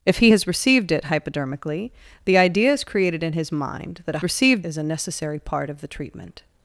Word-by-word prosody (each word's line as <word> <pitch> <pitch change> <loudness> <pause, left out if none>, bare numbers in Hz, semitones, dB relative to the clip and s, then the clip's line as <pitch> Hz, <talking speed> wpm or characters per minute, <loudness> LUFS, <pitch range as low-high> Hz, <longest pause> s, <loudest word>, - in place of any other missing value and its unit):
If 190 -2 +3
he 230 -1 +8
has 210 -4 +5
received 225 +1 +3
it 155 - 0
hypodermically, 150 - -5 0.3
the 190 -1 +5
idea 200 +9 +5
is 285 - -1
created 180 -5 -1
in 165 -1 -3
his 160 -1 -5
mind 155 +4 -7
that 160 -1 -5
a - - -4
received 230 +1 +3
is 160 -2 -8
a 155 - -5
necessary 155 -1 -5
part 150 - -6
of 145 - -13
the - - -12
treatment. - - -15
165 Hz, 210 wpm, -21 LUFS, 155-190 Hz, 0.3 s, he